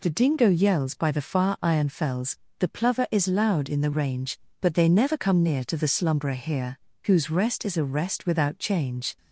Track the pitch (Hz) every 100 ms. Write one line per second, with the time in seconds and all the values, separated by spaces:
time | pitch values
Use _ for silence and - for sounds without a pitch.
0 | 175 156 254 311 226 170 202 170 135 -
1 | 156 147 - 185 190 202 170 156 147 -
2 | 147 127 127 - - _ 180 - 240 247
3 | 247 214 185 185 220 170 143 143 147 147
4 | 139 127 131 - - _ 180 170 165 180
5 | 277 311 196 180 165 139 127 151 156 -
6 | 170 151 139 127 147 143 127 131 - _
7 | - 180 147 160 226 - 214 170 139 139
8 | 180 - - 160 147 - - 190 131 123
9 | - - _